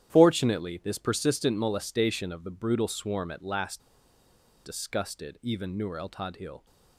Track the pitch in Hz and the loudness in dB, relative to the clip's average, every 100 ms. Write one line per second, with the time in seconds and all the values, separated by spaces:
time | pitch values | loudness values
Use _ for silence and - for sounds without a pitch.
0 | _ 160 165 - 123 95 87 87 101 - | _ 10 10 8 0 0 -4 -6 -6 -4
1 | - 110 147 143 135 107 113 98 - 117 | -2 0 0 2 -2 0 0 -2 -2 0
2 | 113 - 95 82 90 90 113 113 107 - | 0 0 -6 -8 -10 -6 -2 0 0 -2
3 | 107 101 87 76 92 98 92 - _ _ | -4 -4 -4 -8 -4 -4 -4 -8 _ _
4 | _ _ _ _ _ _ - - - 104 | _ _ _ _ _ _ -14 -12 -4 -4
5 | 95 - 73 - 120 107 95 98 104 80 | -4 -8 -14 -8 -6 -4 -4 -4 -4 -6
6 | 95 - 92 85 90 69 _ _ _ | -10 -8 -10 -8 -12 -14 _ _ _